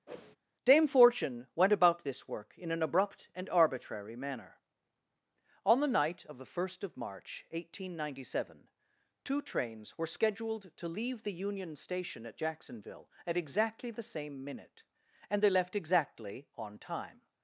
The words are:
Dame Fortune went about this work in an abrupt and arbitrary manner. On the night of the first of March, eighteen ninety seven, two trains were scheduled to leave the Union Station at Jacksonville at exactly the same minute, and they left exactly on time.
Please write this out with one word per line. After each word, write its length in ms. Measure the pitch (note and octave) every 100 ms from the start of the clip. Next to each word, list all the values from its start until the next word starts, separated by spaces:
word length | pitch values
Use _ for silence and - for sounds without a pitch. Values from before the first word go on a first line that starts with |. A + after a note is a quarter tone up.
| - G2 - _ _ _
Dame 220 | - D4 D#4
Fortune 600 | C4+ A#3+ - C#3+ A#2+ B2
went 180 | - F#3+
about 320 | G3 F3 E3
this 240 | C#3+ B2 -
work 320 | A#2 G#2+ -
in 140 | E3+
an 100 | E3
abrupt 460 | D#3+ E3 G3+ - -
and 140 | F#3 F#3+
arbitrary 640 | F3+ D#3+ B2+ - G#2+ G#2 A#2
manner. 420 | C#3 B2+ F2+ - _ _ _ _ _ _ _ _ _ _
On 160 | F#3+ B3+
the 60 | C#4+
night 380 | G3+ D3+ F3+
of 140 | - B2+
the 60 |
first 380 | C3 - F3+ -
of 140 | F#3 C3
March, 480 | A2 F#2+ - - -
eighteen 440 | E3 E3+ - F#3
ninety 380 | E3+ D3+ C3+ B2
seven, 360 | C#3 G#2 E2 _ _ _ _ _ _
two 200 | - C#4+
trains 560 | C#4 E3 A#2+ A2 G#2 -
were 80 | D#3+
scheduled 680 | - A3 G#3 A3+ A3 F3+ -
to 120 | E3+
leave 340 | E3+ A#3+ A#3+
the 100 | G#3+
Union 420 | F3 G3+ G3+ F3+
Station 500 | D3 - F3+ F3+ A#2+
at 120 | A2+ -
Jacksonville 760 | D#3 D#3 - A#2+ G#2 E2+ - - -
at 100 | E3+
exactly 540 | D3+ D#3 A3 - A#3+
the 120 | G#3+
same 400 | - D#3+ D3 C#3
minute, 420 | C3+ B2 F2+ - _ _ _ _ -
and 140 | G#3
they 80 | G3+
left 240 | F#3 F3+
exactly 720 | G#3 D#3 F3 C#3+ - G#2 A2+ D3+
on 240 | - G#2+ G#2+
time. 440 | - D#3+ F#2 - _ _